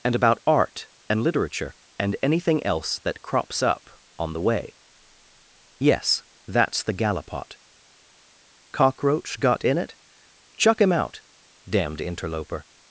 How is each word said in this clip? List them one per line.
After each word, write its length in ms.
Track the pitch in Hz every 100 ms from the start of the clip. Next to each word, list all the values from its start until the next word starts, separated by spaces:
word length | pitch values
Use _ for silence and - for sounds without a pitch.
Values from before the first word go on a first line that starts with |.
And 120 | 127
about 240 | 117 117 117 -
Art 420 | 147 - - - _ _
and 120 | 107
Literature 540 | 135 151 80 - 71 - _ -
and 180 | 101 -
anything 400 | 135 165 175 156
else 340 | 101 82 - -
that 180 | 92 -
crops 420 | - 127 - -
up 260 | 123 - - - _ -
on 160 | 80
the 80 | 80
way... 340 | 95 113 - _ _ _ _ _ _ _ _ _ _ _
Yes, 440 | 139 104 - - - _ -
that's 360 | 113 113 -
the 100 | -
gallipot. 640 | 95 110 90 - - - - _ _ _ _ _ _ _ _ _ _ _
Cockroach 680 | - 135 - 139 156 - -
got 260 | 131 -
in 140 | 123 147
it? 180 | 190 - _ _ _ _ _
Chuck 240 | - 220 226
him 120 | 196
out, 320 | 170 - - _ _ _ _ -
damned 340 | 98 78 78
interloper..." 640 | 78 87 85 80 76 80 - _ _